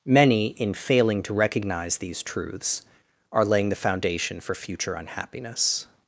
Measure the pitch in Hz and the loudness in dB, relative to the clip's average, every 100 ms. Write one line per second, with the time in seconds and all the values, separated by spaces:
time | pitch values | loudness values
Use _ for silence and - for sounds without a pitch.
0 | 135 135 139 110 107 - 107 92 - 127 | 6 6 8 6 0 -2 -4 -4 2 4
1 | 113 104 - 104 107 113 101 85 85 - | 4 0 -2 0 2 0 -2 -4 -4 -6
2 | 92 82 - 107 82 92 - - _ _ | -6 -8 -8 -6 -6 -6 -6 -6 _ _
3 | _ _ _ 110 104 104 101 98 104 92 | _ _ _ 0 4 4 2 0 0 0
4 | 92 85 - 90 - 92 - 90 - 85 | 0 -2 -4 -6 -8 -8 -8 -6 -6 -6
5 | 80 - - - 120 117 - - - _ | -8 -10 -10 -10 -10 -4 -2 -2 -8 _